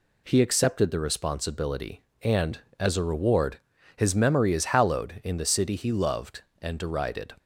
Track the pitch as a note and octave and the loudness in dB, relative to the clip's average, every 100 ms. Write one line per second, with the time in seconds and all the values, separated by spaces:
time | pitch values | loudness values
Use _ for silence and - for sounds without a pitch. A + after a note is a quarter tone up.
0 | _ _ - B2+ A#2+ - B2+ - G2 E2 | _ _ 2 4 4 4 0 2 0 0
1 | D2+ - D#2 D2 - D#2 D2 C#2 A#1+ - | -4 -4 -4 -4 -6 -4 -4 -4 -8 -14
2 | _ _ A2+ G#2+ E2 G#2 _ - F#2+ F2+ | _ _ 0 0 0 -4 _ -4 -2 0
3 | E2+ D#2 G#2+ G#2 C#2 - _ _ - - | -2 0 2 2 2 -4 _ _ -20 -2
4 | G#2 F#2+ A#2+ D3+ G#2+ E2 - B2+ G#2+ C2+ | 0 2 2 4 2 2 2 2 4 2
5 | A1 - E2+ F2 D#2 - F#2+ G2+ A#2+ G#2+ | -4 -8 -6 -4 -2 0 0 -2 -2 0
6 | E2 A#1 - - _ _ E2 E2 E2+ D#2 | 0 -2 -6 -18 _ _ -8 -6 -4 -2
7 | B1+ A1 G1+ - | -4 -6 -10 -16